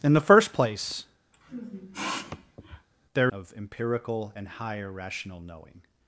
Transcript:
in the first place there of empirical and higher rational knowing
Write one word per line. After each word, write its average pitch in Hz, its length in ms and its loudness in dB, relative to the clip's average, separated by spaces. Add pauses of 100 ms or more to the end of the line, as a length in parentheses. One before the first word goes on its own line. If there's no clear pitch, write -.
in 147 100 8
the 151 80 8
first 214 300 8
place - 540 -2 (2000)
there 127 180 4
of 98 240 -14
empirical 113 800 -6
and 101 140 -10
higher 104 420 -8
rational 95 480 -12
knowing 85 440 -18 (240)